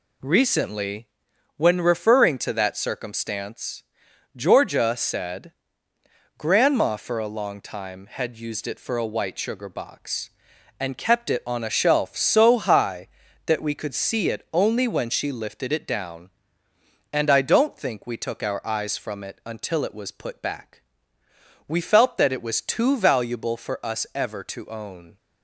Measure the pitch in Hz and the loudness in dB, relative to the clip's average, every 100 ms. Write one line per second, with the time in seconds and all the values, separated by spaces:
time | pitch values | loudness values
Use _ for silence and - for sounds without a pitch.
0 | _ _ 135 185 262 - 104 104 101 104 | _ _ 0 2 2 0 -2 -4 -4 -6
1 | - _ _ _ _ - 165 180 170 170 | -12 _ _ _ _ 2 2 4 2 4
2 | 220 262 208 135 - 110 104 - 127 107 | 6 6 6 2 -4 0 0 0 -4 -4
3 | 104 101 - 101 101 113 - - _ _ | -8 -8 -4 -4 -6 -8 -12 -12 _ _
4 | _ _ _ 120 131 247 220 143 113 120 | _ _ _ -4 4 6 6 2 0 0
5 | - 107 90 92 165 _ _ _ _ _ | -4 -4 -4 -8 -12 _ _ _ _ _
6 | _ _ _ _ 151 196 269 269 131 107 | _ _ _ _ 2 4 4 2 0 -2
7 | - 117 107 107 104 101 - 107 95 92 | -4 -4 -4 -4 -6 -8 -10 -10 -10 -12
8 | 98 - 123 113 117 110 120 - - 120 | -14 -8 -8 -6 -8 -6 -6 -8 -4 -2
9 | 113 110 101 - - 98 98 95 85 - | -2 -2 -4 -6 -8 -8 -8 -10 -10 -14
10 | - - - _ _ _ _ _ 131 131 | -10 -10 -10 _ _ _ _ _ -6 -4
11 | - 233 - 127 - 120 113 - 175 135 | 0 0 2 -2 -2 -4 -2 0 4 4
12 | 95 - - 214 226 240 175 156 107 92 | 2 -4 2 6 6 4 4 4 4 -6
13 | 95 _ _ _ - 160 151 147 147 - | -14 _ _ _ 0 0 0 -4 -6 -4
14 | - 226 160 107 _ 165 208 233 254 160 | -2 0 0 -2 _ 2 2 2 0 0
15 | 120 - 143 127 107 - 127 151 - 113 | -2 -2 -4 -4 -6 -6 -4 -4 -2 -4
16 | 90 85 90 _ _ _ _ _ _ _ | -4 -12 -16 _ _ _ _ _ _ _
17 | _ 151 147 139 135 190 302 - 131 110 | _ -2 4 4 6 4 4 -2 -8 -8
18 | - 117 - 113 107 101 113 107 107 - | -8 -6 -6 -4 -4 -4 -4 -4 -4 -6
19 | - 101 98 - 117 113 - 160 127 104 | -6 -8 -10 -12 -12 -10 -4 -2 -2 -6
20 | 98 _ 113 - 104 82 - _ _ _ | -12 _ -10 -6 -8 -8 -14 _ _ _
21 | _ _ _ _ _ _ - 170 - 214 | _ _ _ _ _ _ -4 -4 6 6
22 | 254 - 143 131 113 - - - 240 277 | 6 4 2 2 -4 -4 -4 -2 0 4
23 | 185 135 120 117 117 117 - 131 117 113 | 4 4 0 -2 -4 -4 -6 -6 -6 -6
24 | - 139 123 104 - - - 110 104 92 | -6 -4 -4 -6 -8 -10 -10 -10 -10 -12
25 | 85 101 _ _ | -18 -20 _ _